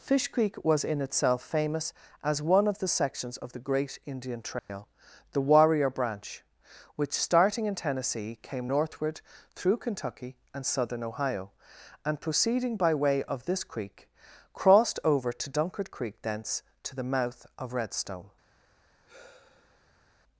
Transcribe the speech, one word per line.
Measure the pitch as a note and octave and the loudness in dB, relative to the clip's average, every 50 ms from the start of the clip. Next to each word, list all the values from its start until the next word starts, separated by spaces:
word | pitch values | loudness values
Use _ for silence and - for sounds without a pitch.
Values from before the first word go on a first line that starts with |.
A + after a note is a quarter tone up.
Fish | - - C4+ C4+ - - | 0 2 0 0 0 0
Creek | - B3+ A3 G3+ - - - | 0 0 0 0 -2 -2 2
was | D#3+ D#3 D3 - | 2 2 2 2
in | - D#3 C#3+ | -2 -2 -2
itself | C#3 C3 - - D#3+ B2+ B2+ - - | -2 -2 -2 2 4 4 2 2 -2
famous | - - D#3 D3+ D3+ D#3 D#3+ D#3 - - - - - - _ - | -2 -2 0 0 0 -2 -2 -4 -6 -10 -12 -20 -20 -20 _ -2
as | D3 D3+ C#3+ | -2 -2 0
one | D3+ D#3+ F#3 G3 G#3 | 2 4 4 4 4
of | G#3 G3 - | 2 0 0
the | G3 | -2
sections | F3 - - D3+ C3+ - - - B2 B2 | -2 2 2 0 0 0 -6 -8 -8 -8
of | - - B2 | -10 -12 -10
the | - B2+ C3 | -10 -10 -2
great | C#3 C3+ C3+ C#3+ C#3 - - _ | 0 0 0 0 -2 -8 -14 _
Indian | C#3+ C3+ C3 C3 C3 A#2+ A#2 | -10 -8 -8 -6 -6 -8 -6
trail, | A2 - - B2+ _ - G2+ G2 G#2 _ _ _ - - - - _ _ | -8 -8 -8 -8 _ -6 -10 -10 -10 _ _ _ -20 -20 -20 -20 _ _
"The | - C#3+ | -2 0
Warrior | C3+ C3+ D3+ D3+ D#3 D#3+ D#3+ D3+ C#3 C3 | 4 6 8 8 8 6 6 2 2 0
Branch," | B2 - B2+ A#2 G#2+ G2+ - - - - _ _ _ _ _ - - - - - _ | 0 -2 -2 -2 -4 -8 -12 -14 -16 -16 _ _ _ _ _ -20 -20 -20 -20 -16 _
which, | - D3 - | -4 -4 -2
starting | - - - - E3+ E3 F#3 G#3 - A#3 A3 | -2 -6 -2 4 6 6 6 6 2 -2 -4
in | G#3 G3 | -4 -4
Tennessee, | - - D#3 C3+ C3 B2+ - - A#2 G#2 G#2+ A#2 _ | -4 -4 -2 -2 -2 -4 -4 -4 -4 -6 -6 -8 _
came | - - C#3+ B2+ B2 | -10 -8 -6 -6 -2
northward | B2 C3+ D3 D#3 D#3 - - D#3 D#3 D#3 - _ - - - - _ _ | 0 0 0 0 0 -4 -4 -4 -4 -4 -6 _ -20 -20 -20 -20 _ _
through | - - F3+ A3 | 0 2 2 2
Kentucky | - - B3 G#3 - - B2+ - - B2 B2+ - _ _ _ - | 2 0 -6 -4 -4 -6 -8 -8 -8 -14 -14 -14 _ _ _ -10
and | C#3 C3 | -6 -6
Southern | - - C3+ B2 A2+ B2 A#2 A#2 | -2 0 0 0 -2 -2 -4 -4
Ohio, | A2+ A2+ - C#3+ C3+ A#2 F#2+ F#2+ F#2+ _ _ - - - - - - - _ _ | -6 -4 -2 -2 -2 -2 -4 -6 -8 _ _ -20 -20 -20 -20 -20 -20 -20 _ _
and, | D3+ D3+ - | -4 -4 -2
proceeding | - E3 D#3 - - A3+ A#3+ B3+ B3 B3 A#3 | -4 -2 -2 0 0 0 0 0 -2 -2 -2
by | G3 F#3 E3 D#3+ | 2 2 2 2
way | C#3 C#3+ C#3+ C#3 C#3 - | 2 2 2 2 0 0
of | - C#3 B2 - | -2 -6 -6 -2
this | - F#3 F#3 - | -4 -4 -4 -4
creek, | - - A#2+ G2+ G2+ _ - - _ _ _ - - - - - _ _ | -8 -6 -8 -8 -8 _ -20 -20 _ _ _ -20 -20 -20 -20 -20 _ _
crossed | - - F#3+ F#3+ G#3+ A#3+ - - - - | 2 6 8 8 8 8 4 -4 0 2
over | D#3+ D3 C3+ B2 B2 A#2+ | 2 2 4 2 -2 -4
to | - - C#3+ | -4 -8 -4
Dunkard | C3 D3+ D#3 F#3 - - F#3+ - | -2 -2 -2 -2 -4 -6 -8 -8
Creek, | - - C3+ G#2+ - _ | -6 -6 -6 -6 -6 _
thence | - A2+ G#2+ G#2+ A2 - - - _ _ _ _ - | -4 -4 -4 -4 -6 -6 -8 -8 _ _ _ _ -14
to | - C3 | -10 -8
the | C3 B2 B2+ | -6 -4 -2
mouth | C3+ C3 B2 B2 A#2+ - - - _ | 0 0 0 -2 -4 -10 -20 -20 _
of | - C3+ A#2+ B2 | -10 -10 -4 -4
Redstone. | B2 A2+ G#2+ - - - A#2 F#2+ F2+ G2+ G2+ _ _ _ _ _ _ _ _ _ _ _ _ _ _ _ _ - - - - - - - _ _ _ _ _ _ _ _ _ _ _ _ _ _ _ _ _ _ | -4 -4 -4 -6 -8 -6 -6 -8 -10 -10 -16 _ _ _ _ _ _ _ _ _ _ _ _ _ _ _ _ -20 -20 -20 -20 -20 -20 -20 _ _ _ _ _ _ _ _ _ _ _ _ _ _ _ _ _ _